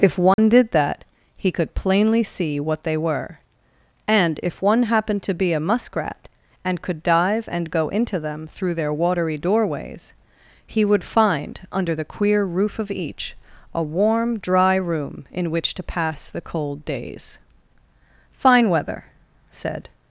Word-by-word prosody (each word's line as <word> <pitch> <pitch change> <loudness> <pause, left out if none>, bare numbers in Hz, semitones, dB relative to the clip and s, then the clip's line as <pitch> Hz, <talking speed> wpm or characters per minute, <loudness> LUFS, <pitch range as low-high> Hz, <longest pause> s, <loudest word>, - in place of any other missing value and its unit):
If 195 -1 +5
one 195 +4 +6
did 245 0 +6
that, 150 -3 +1 0.3
he 190 - 0
could 170 -2 -3
plainly 215 +4 +3
see 160 -8 -3
what 155 +1 -3
they 160 -2 -1
were; 155 -2 -3 0.7
and 180 -8 +4
if 175 - -4
one 220 +4 +3
happened 215 -2 +1
to 190 0 -2
be 180 -1 +1
a 155 - +1
Muskrat, 210 +11 -3 0.4
and 180 -2 -1
could 180 -3 -6
dive 180 +7 +3
and 175 -1 -3
go 160 -2 0
into 210 -2 -1
them 155 0 -7
through 185 -3 -3
their 155 -3 -2
watery 165 0 0
doorways, 205 +8 -2 0.5
he 220 - +1
would 205 -3 +3
find 200 -12 +1
under 180 -3 -1
the 155 -1 -6
queer 205 0 +2
roof 195 +4 -1
of 215 -2 -3
each, 185 -6 -6 0.4
a 165 - 0
warm, 220 +8 +1
dry 185 0 +4
room 170 -7 -3
in 175 -2 -3
which 165 0 0
to 185 - -8
pass 160 -4 -4
the - - -7
cold 150 -3 -6
days. - - -8 1.0
"Fine 245 -5 +6
weather!" 160 -4 -1 0.5
said - - -7
180 Hz, 160 wpm, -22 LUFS, 160-210 Hz, 1.0 s, one